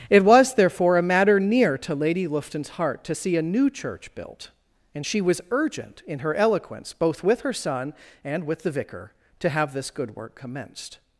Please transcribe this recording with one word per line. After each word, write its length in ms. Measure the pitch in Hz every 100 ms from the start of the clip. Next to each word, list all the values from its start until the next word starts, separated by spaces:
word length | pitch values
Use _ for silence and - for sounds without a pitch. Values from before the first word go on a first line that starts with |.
| -
It 160 | 202
was, 300 | 196 247 262
therefore, 420 | - 180 - 180 175
a 60 |
matter 360 | 175 180 202 202
near 380 | 196 247 214 135
to 160 | -
Lady 320 | 143 151 175 175
Lufton's 420 | 147 - 156 139
heart 340 | - 160 117
to 100 | -
see 220 | 156 190 170
a 60 |
new 280 | 160 214 277
church 440 | - 135 87 - -
built, 360 | - - - _ _ _ _
and 120 | 147
she 160 | 147 214
was 200 | 180 170 -
urgent 520 | 254 311 - 110 - -
in 140 | 143
her 140 | 151
eloquence, 580 | - 220 190 - 107 -
both 320 | - 165 156
with 180 | 175 233
her 100 | 277
son 420 | - 165 131 139 - - _
and 220 | 143 156
with 180 | 151 160
the 80 | 185
vicar, 420 | 139 110 92 98 _ _ _
to 80 | 180
have 240 | 147 147
this 180 | 135 135
good 260 | - 120 110
work 180 | 113
commenced. 640 | - 123 135 110 - - - _